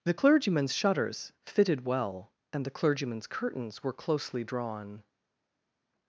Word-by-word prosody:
The 175 0 +1
clergyman's 190 - +5
shutters 195 -1 0
fitted 170 - +2
well, 120 -8 -3 0.2
and 145 -3 -3
the 135 - -5
clergyman's 140 -7 -1
curtains 125 - -6
were 135 -2 -2
closely 130 -4 -3
drawn. 110 -3 -6
135 Hz, 120 wpm, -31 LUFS, 115-170 Hz, 0.2 s, clergyman's